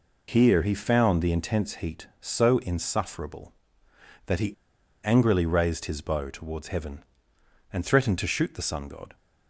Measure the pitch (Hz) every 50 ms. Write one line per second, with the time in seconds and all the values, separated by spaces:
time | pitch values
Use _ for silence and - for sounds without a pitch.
0 | _ _ _ _ _ - - 117 123 120 98 85 80 104 101 - - - 120 120
1 | 120 107 90 85 85 87 82 85 - - 110 107 98 - - - - 82 78 -
2 | - - _ _ - - - - 117 120 127 120 - 90 87 82 - - - 107
3 | 95 - - - 76 76 - - - - _ _ _ _ _ _ _ _ _ _
4 | - - - _ _ - 92 85 107 98 - _ _ _ _ _ _ _ _ _
5 | - 104 113 127 117 113 101 92 85 82 85 87 85 85 80 - - - 80 73
6 | 73 - 78 76 69 69 - - 82 80 80 78 71 - - 85 80 76 71 71
7 | - _ _ _ _ _ _ _ _ _ _ _ _ _ - 90 85 - - 135
8 | 127 104 95 - - - - - - - - - 73 - 82 73 71 69 - -
9 | - - - _ _ _ _ _ _